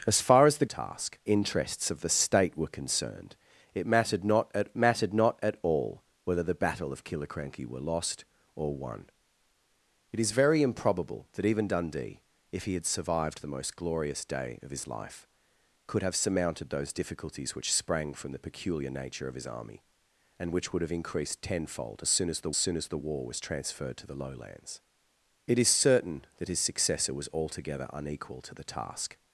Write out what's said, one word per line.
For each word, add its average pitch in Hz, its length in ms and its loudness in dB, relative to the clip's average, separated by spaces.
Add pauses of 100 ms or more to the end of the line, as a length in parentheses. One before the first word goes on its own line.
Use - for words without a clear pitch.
As 107 120 6
far 135 280 10
as 147 100 6
the 143 100 4
task - 600 -8
interests 101 640 2
of 76 100 -4
the 82 80 -2
State - 480 4
were 80 220 -2
concerned, 60 580 -4 (380)
it 92 120 -2
mattered 110 380 4
not 107 300 4
at 104 220 0
mattered 117 360 4
not 110 280 4
at 107 200 0
all 71 420 2 (180)
whether 87 200 0
the 85 120 0
battle 78 380 -2
of - 100 -10
Killiecrankie 73 600 -6
were 62 160 -8
lost 82 420 -2 (320)
or 73 220 -2
won. 58 320 -8 (1040)
It 107 80 0
is 107 100 2
very 147 320 6
improbable 98 680 0
that 95 120 -2
even 107 220 4
Dundee, 76 560 -2 (300)
if 92 140 -6
he 95 80 0
had 85 100 -2
survived 80 560 -2
the 73 120 -8
most 67 220 -6
glorious 80 500 -2
day 64 380 -6
of 69 80 -12
his 69 160 -8
life, 55 400 -10 (600)
could 101 160 -2
have 92 120 -2
surmounted 87 540 0
those 71 240 -4
difficulties 80 600 -6
which - 200 -4
sprang 78 400 0
from 69 180 -10
the 67 160 -10
peculiar 73 440 -4
nature 67 360 -6
of 64 80 -8
his 64 120 -8
army, 57 360 -10 (560)
and 85 140 -2
which 87 180 0
would 85 120 0
have 80 100 -2
increased 80 500 -4
tenfold 73 580 -4
as - 80 -2
soon 90 200 2
as 80 100 -2
the 78 160 -4
soon 87 200 0
as 78 100 -2
the 82 120 -4
war 71 280 -4
was 60 140 -8
transferred 67 580 -6
to - 100 -16
the 69 100 -10
Lowlands. 60 640 -10 (680)
It 120 100 4
is 123 120 6
certain 113 580 4 (100)
that 87 120 -6
his 87 100 0
successor - 560 0
was 69 180 -6
altogether 73 580 -4
unequal 71 520 -8
to - 100 -16
the - 120 -14
task. - 520 -8 (160)